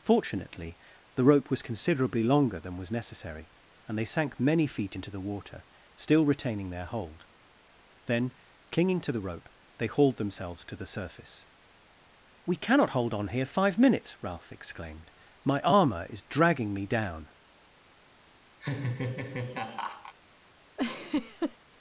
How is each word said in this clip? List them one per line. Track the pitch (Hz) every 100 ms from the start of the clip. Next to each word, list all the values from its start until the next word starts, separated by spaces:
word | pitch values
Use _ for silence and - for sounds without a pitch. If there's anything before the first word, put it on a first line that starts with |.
Fortunately | - 226 - 98 - - 82 - - - -
the | -
rope | 127 143 -
was | 135
considerably | - 110 - 147 127 120
longer | 113 147 131 90
than | 92 90
was | 90
necessary, | 113 - - 87 78 76 - - - -
and | 107
they |
sank | 113 - 147 -
many | 127 165
feet | 147 - 101
into | 98 95
the | 98
water, | 98 101 - - - - - -
still | - 156
retaining | 147 143 131 104 95
their | 87
hold. | 90 117 82 78 - - - - _ - - - -
Then | 120 127 - - - -
clinging | - 185 180
to | -
the | 117
rope | 95 82 - - - -
they | 113
hauled | - 143 -
themselves | 104 - 92 85
to | - 98
the | 95
surface. | - 90 - - - - _ - - - - - - - - -
"We |
cannot | 180 - 277 214
hold | 135 120
on | 107 101
here | 120
five | 131 - 196 190
minutes," | 262 180 - -
Ralph | 104 87 -
exclaimed, | 101 - - 82 80 80 - - -
"my | 139 139
armour | 165 202 156 85 92
is | 104
dragging | - 139 170 143 104
me | 98 98
down." | 117 101 80 78 - _ _ - _ - - - - - - - - - 131 123 - 127 151 123 127 123 127 113 - - - - - - - - - - - 240 - - 294 - - 330 - - -